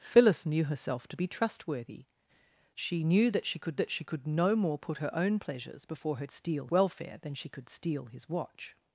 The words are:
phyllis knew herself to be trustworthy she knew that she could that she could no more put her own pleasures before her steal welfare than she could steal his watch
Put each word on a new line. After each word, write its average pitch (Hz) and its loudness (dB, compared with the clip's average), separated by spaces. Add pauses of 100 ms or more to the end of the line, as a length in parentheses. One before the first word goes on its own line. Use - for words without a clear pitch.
phyllis 233 6
knew 156 2
herself 139 -4
to - -12
be 180 -2
trustworthy 131 -6 (720)
she 170 -2
knew 202 6
that 185 -2
she - -6
could 156 -4
that 170 0
she - -6
could 143 -6
no 170 4
more 170 2
put - -6
her 151 -4
own 202 2
pleasures - -8
before 156 -4
her 135 -6
steal 147 -4
welfare 175 2
than 147 -8
she - -10
could 127 -12
steal 147 -4
his 120 -16
watch - -6 (180)